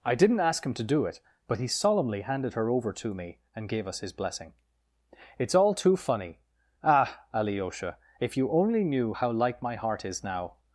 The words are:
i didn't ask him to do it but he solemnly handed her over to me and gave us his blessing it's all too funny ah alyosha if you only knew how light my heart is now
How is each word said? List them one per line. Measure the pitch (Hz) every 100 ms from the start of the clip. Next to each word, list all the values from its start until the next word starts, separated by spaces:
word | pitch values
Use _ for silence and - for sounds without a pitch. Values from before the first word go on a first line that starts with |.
i | 123
didn't | 123 208 233
ask | 165 165
him | 139
to | 120
do | 110 147
it | 95 - _ _ -
but | 113
he | 123
solemnly | - 208 208 131 104
handed | 98 135 127
her | 117 113
over | 123 113
to | 95 113
me | 95 87 - _
and | - 107
gave | 110 95
us | -
his | 98
blessing | - 95 - 80 _ _ _ _ _ _ - - -
it's | 123
all | 180 202
too | 202 185
funny | 185 - 113 90 - _ _ _ _
ah | 156 143 123 - _
alyosha | 110 107 101 92 - 90 - _ _
if | 120 135
you | 131
only | 160 202 233
knew | 180 135 117
how | - 123
light | 113 120 120
my | 123 113
heart | 113 104
is | 95 90
now | 101 90 90 _ _